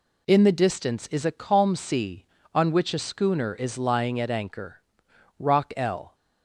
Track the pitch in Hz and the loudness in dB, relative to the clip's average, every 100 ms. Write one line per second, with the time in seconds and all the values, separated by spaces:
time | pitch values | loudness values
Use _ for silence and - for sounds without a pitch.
0 | _ _ - 196 202 170 185 - 131 117 | _ _ 4 6 6 6 2 2 -6 -6
1 | - 151 160 - - 202 202 180 - 135 | -6 -4 -4 -6 0 2 2 -2 -2 -2
2 | 101 87 _ _ _ 151 165 165 175 160 | -2 -8 _ _ _ 0 2 0 0 -6
3 | - - 196 175 113 104 127 120 127 120 | -8 -2 0 0 -4 -4 -6 -2 0 0
4 | 120 123 120 113 101 - 92 - _ _ | 0 -2 -2 -4 -6 -10 -14 -16 _ _
5 | _ _ _ _ 143 143 - - 123 92 | _ _ _ _ 0 0 0 -6 -4 -4
6 | - _ _ _ | -10 _ _ _